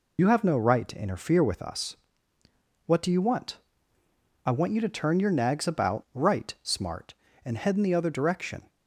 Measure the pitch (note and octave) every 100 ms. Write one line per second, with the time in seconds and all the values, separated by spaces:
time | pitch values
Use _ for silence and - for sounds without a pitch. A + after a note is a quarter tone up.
0 | _ - F#3 A3+ F#3+ C#3 A2+ B2 G#2+ -
1 | - F#2 - F3 B2+ - - - - -
2 | _ _ _ _ _ _ _ _ - E3
3 | F3+ F3+ G3+ A#3 - - _ _ _ _
4 | _ _ _ _ - B2 F3+ G#3+ G#3+ -
5 | D3+ F3+ G3+ D#3+ A#2+ D3 - D#3+ F#2+ G#2
6 | _ B2 E3+ G3 - - - - F2+ E2
7 | - - _ _ C3 A2+ G3+ F#3+ G3 F3
8 | E3 C3+ D3+ F3+ - F#2 - _